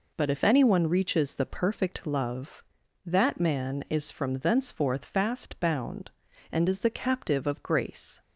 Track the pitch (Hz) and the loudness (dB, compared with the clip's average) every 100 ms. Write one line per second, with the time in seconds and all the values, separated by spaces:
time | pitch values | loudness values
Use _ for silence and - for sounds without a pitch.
0 | _ - 147 180 185 269 262 185 165 180 | _ -4 -2 2 4 6 6 4 4 2
1 | 190 165 143 - 131 - 185 - 180 - | 2 0 0 -2 -4 0 -2 0 -4 -4
2 | 151 143 120 127 135 - _ _ _ _ | -4 -2 -2 -4 -10 -16 _ _ _ _
3 | 170 180 262 - 170 143 131 139 - 156 | -2 2 2 0 0 0 -2 -4 -2 -2
4 | - - 131 131 165 247 - - 139 131 | -4 -4 -4 0 2 0 -2 -2 0 0
5 | - 190 214 247 - - 170 147 123 110 | -2 -2 -2 -4 -10 -4 -2 -2 -4 -8
6 | - _ _ - - 165 170 190 233 - | -12 _ _ -20 -4 0 0 2 -2 0
7 | 254 254 - 139 143 147 - 156 117 - | -2 -2 0 0 0 -6 -2 -2 -2 -10
8 | - - _ | -12 -12 _